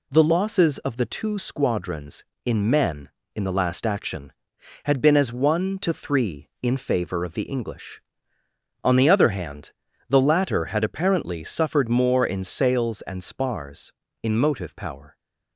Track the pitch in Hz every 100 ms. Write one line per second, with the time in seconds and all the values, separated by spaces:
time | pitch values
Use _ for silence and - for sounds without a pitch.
0 | _ 143 156 170 214 - 165 135 131 117
1 | 120 - 214 208 - - 135 110 90 78
2 | 73 - _ _ 123 110 104 147 104 73
3 | 71 _ _ - 95 92 90 85 110 101
4 | - 80 69 _ _ _ - - - 139
5 | 147 147 127 120 139 165 190 190 - 156
6 | - 139 110 71 - _ 123 127 - 92
7 | 87 87 87 107 - 135 90 69 - -
8 | _ _ _ _ _ _ _ _ 120 127
9 | 139 190 139 98 78 73 - _ _ _
10 | _ 135 139 170 190 101 80 107 104 -
11 | 180 190 85 85 78 - 160 147 117 120
12 | 127 127 - 95 92 - 131 127 117 110
13 | - 92 - - 131 95 71 71 - _
14 | _ _ 113 110 147 143 85 - 90 69
15 | 73 _ _ _ _